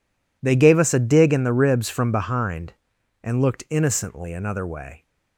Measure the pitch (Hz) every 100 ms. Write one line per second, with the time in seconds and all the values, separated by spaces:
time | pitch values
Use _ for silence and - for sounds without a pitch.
0 | _ _ _ _ 131 131 151 160 160 135
1 | 117 151 160 139 127 120 139 123 110 -
2 | 120 110 92 123 110 82 82 _ _ _
3 | _ _ 113 123 135 - - 156 156 -
4 | 101 71 85 85 104 98 90 76 65 -
5 | _ _ _